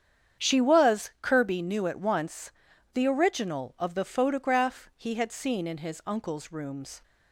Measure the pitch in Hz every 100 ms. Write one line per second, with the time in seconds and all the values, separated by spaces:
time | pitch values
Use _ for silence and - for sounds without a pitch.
0 | _ _ _ _ - 262 247 320 269 214
1 | - _ - 262 208 180 175 208 180 139
2 | 196 185 160 - - _ _ _ _ 254
3 | 262 269 370 - 190 143 127 - 175 180
4 | 190 - 262 269 262 254 254 - - _
5 | 226 226 226 - 269 226 170 160 160 160
6 | - 214 180 151 - 160 143 139 135 -
7 | _ _ _